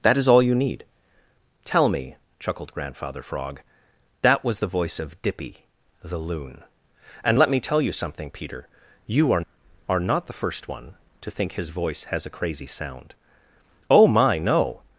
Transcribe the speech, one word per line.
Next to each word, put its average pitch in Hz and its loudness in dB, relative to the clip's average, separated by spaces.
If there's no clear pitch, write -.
"That 123 6
is 135 2
all 127 8
you 123 2
need 127 -4
tell 165 4
me," 69 -2
chuckled 85 -6
Grandfather 71 -8
Frog. 71 -8
"That 131 4
was 117 0
the - -2
voice 90 -2
of 78 -10
Dippy 71 -6
the 85 -6
Loon. 80 -8
And 117 4
let 147 6
me 135 2
tell 151 0
you 110 0
something, 80 -6
Peter: - -12
you 135 2
are 85 2
are 92 2
not 123 0
the - -12
first - -4
one 62 -12
to - -8
think - -4
his 85 -6
voice 80 -4
has 80 -2
a - -12
crazy 76 -4
sound. 67 -10
Oh, 185 8
my, 110 4
no! 90 0